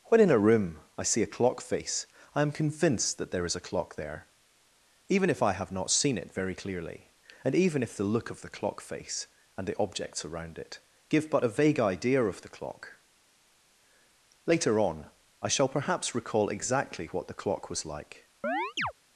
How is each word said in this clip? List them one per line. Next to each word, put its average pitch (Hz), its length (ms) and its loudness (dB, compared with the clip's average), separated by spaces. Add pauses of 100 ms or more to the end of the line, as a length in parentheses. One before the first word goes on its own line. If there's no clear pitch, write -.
When 226 140 6
in 208 100 10
a 127 100 8
room 101 420 6 (160)
I 95 60 -4
see 107 200 2
a - 100 -2
clock - 280 2
face, - 440 -4 (300)
I 147 60 2
am 147 100 2
convinced 151 680 0
that - 140 -6
there 90 140 0
is 85 100 -2
a 90 60 -6
clock - 340 -4
there, 78 320 -10 (800)
even 190 220 2
if 135 120 0
I 107 120 2
have 92 180 -6
not 92 200 -4
seen 139 260 2
it - 160 -8
very 92 220 -4
clearly 90 580 -10 (340)
and 135 100 0
even 160 300 2
if - 120 -8
the 104 80 -2
look 107 280 0
of - 100 -14
the' - 80 -14 (100)
clock - 220 -4
face - 460 -10 (280)
and 95 120 -6
the - 100 -6
objects - 460 -4
around 82 360 -10
it - 200 -14 (300)
give 147 200 2
but 127 160 2
a 123 60 2
vague 147 300 4
idea 120 440 2
of 95 180 -2
the - 80 -18
clock; - 480 -14 (1500)
later 160 320 4
on 80 320 -2 (320)
I 107 60 -4
shall 131 200 2
perhaps - 460 -2
recall 107 340 0
exactly 101 580 -4
what 80 200 -6
the - 100 -12
clock - 320 -4
was - 160 -6
like. 73 440 -12 (880)